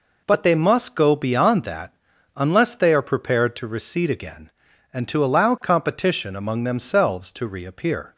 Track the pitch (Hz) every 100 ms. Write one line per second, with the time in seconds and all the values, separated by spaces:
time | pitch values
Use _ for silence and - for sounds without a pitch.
0 | _ _ - 202 185 165 170 240 - -
1 | 151 147 131 123 180 220 110 80 85 _
2 | _ _ _ - 143 185 - - 175 151
3 | 127 135 - 123 120 - 120 113 - 170
4 | 170 117 87 78 78 _ _ _ _ 131
5 | 120 156 139 147 214 247 - 170 156 -
6 | 185 - 101 98 101 113 120 127 - 202
7 | 151 92 92 - 117 95 87 - 170 87
8 | -